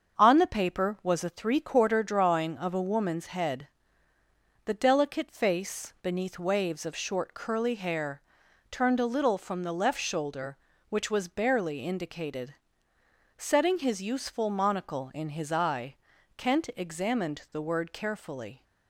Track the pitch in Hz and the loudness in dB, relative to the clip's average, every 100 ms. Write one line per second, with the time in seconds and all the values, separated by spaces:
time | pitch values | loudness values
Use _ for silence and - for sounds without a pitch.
0 | _ - 214 294 359 214 180 - 190 214 | _ 6 8 8 6 2 0 0 -2 0
1 | 180 175 175 - 220 285 - 262 220 220 | 0 0 0 -4 0 0 4 4 6 2
2 | 214 208 180 165 160 156 180 185 185 220 | 2 4 4 4 0 -4 -2 -2 0 0
3 | 196 165 - 185 165 131 143 _ _ _ | 0 -2 -6 -4 -2 -4 -10 _ _ _
4 | _ _ _ _ _ _ - 202 254 269 | _ _ _ _ _ _ -8 2 4 6
5 | 285 - - - 214 175 196 - - _ | 4 -2 -8 0 0 0 -4 -12 -14 _
6 | 185 180 185 - 180 202 185 156 165 - | -4 -4 -4 -6 -2 0 -2 -4 -8 -8
7 | - 185 - - - 220 240 226 180 165 | -4 -4 -4 -8 -4 -2 -2 -2 -4 -2
8 | 147 139 _ _ _ _ _ - 254 247 | -4 -8 _ _ _ _ _ 0 2 4
9 | 240 262 285 190 - 180 175 170 214 277 | 2 2 2 0 -2 -4 -4 0 0 0
10 | - 175 147 139 135 135 _ _ _ 208 | -4 -4 -4 -6 -12 -12 _ _ _ -4
11 | - 214 175 - 233 254 170 147 135 185 | 0 -2 -2 -2 2 2 0 -4 -4 -4
12 | 170 - 156 131 127 - _ _ _ _ | -6 -6 -6 -6 -10 -14 _ _ _ _
13 | _ _ _ _ - 294 339 359 269 190 | _ _ _ _ 2 4 4 2 0 -2
14 | 196 254 - - 214 196 196 196 - 143 | -4 -4 -6 -4 -2 2 0 0 -4 -8
15 | 131 143 156 151 151 165 170 131 131 - | -6 -8 -8 -6 -2 0 0 -2 -8 -16
16 | _ _ _ - 254 294 320 - 175 160 | _ _ _ -6 0 0 -2 -8 -8 -4
17 | 196 247 165 147 - 156 156 165 170 - | -2 0 -2 -6 -8 -8 -2 -2 -4 -8
18 | 214 208 - 131 110 131 _ _ | -8 -8 -10 -10 -12 -14 _ _